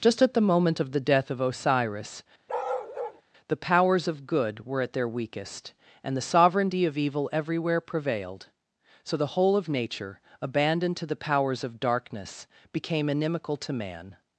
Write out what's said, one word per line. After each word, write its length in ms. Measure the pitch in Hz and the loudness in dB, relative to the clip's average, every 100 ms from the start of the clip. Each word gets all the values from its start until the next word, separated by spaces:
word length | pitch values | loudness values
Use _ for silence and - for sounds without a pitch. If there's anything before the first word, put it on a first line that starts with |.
Just 220 | 226 233 | 4 6
at 100 | 254 | 4
the 80 | 233 | 4
moment 380 | 208 175 175 165 | 4 4 4 2
of 140 | 135 | 0
the 60 | 139 | 0
death 300 | 131 135 135 | 4 2 2
of 100 | 127 | -2
Osiris, 840 | 127 127 147 127 117 104 107 - _ _ _ - - - - - 480 - _ _ - | -2 0 2 2 2 -4 -10 -14 _ _ _ -6 -4 -6 -6 -8 -8 -10 _ _ -8
the 80 | 156 | -6
powers 500 | - 180 185 185 156 | 2 4 4 2 0
of 220 | 151 135 | -6 -2
good 380 | 160 110 110 117 | 0 0 -4 -6
were 160 | 135 | -4
at 100 | 123 | -2
their 160 | 135 120 | -2 -2
weakest, 640 | 120 113 104 101 - - _ _ - | -4 -6 -8 -12 -14 -18 _ _ -12
and 120 | 131 131 | -4 -4
the 120 | - | 2
sovereignty 560 | 175 175 190 196 185 | 6 6 6 0 2
of 140 | 170 143 | 0 2
evil 320 | 143 143 139 | 0 0 -2
everywhere 480 | 156 151 165 165 170 | -2 -2 -2 0 0
prevailed, 680 | - 165 143 110 92 95 - _ _ _ _ _ - | 0 -4 -2 -2 -4 -12 -18 _ _ _ _ _ -6
so 100 | 147 | -2
the 180 | 147 | 0
whole 220 | - 190 202 | 2 4 4
of 140 | 156 | 0
Nature, 500 | 139 113 - 98 98 _ - | -2 -2 -6 -10 -12 _ -10
abandoned 560 | 135 143 147 165 175 175 | -2 2 2 2 0 -2
to 80 | 151 | -4
the 100 | 151 | -6
powers 480 | 151 143 135 127 | 0 2 2 -2
of 160 | 127 117 | -6 -2
darkness, 680 | 127 120 - 107 92 - - _ _ | 0 0 -2 -12 -12 -16 -18 _ _
became 340 | 160 - 160 147 | -8 -4 -2 0
inimical 480 | 143 156 170 - 147 | 0 0 -2 -4 -6
to 160 | - | -4
man. 460 | 131 98 85 92 98 _ | -6 -6 -10 -14 -20 _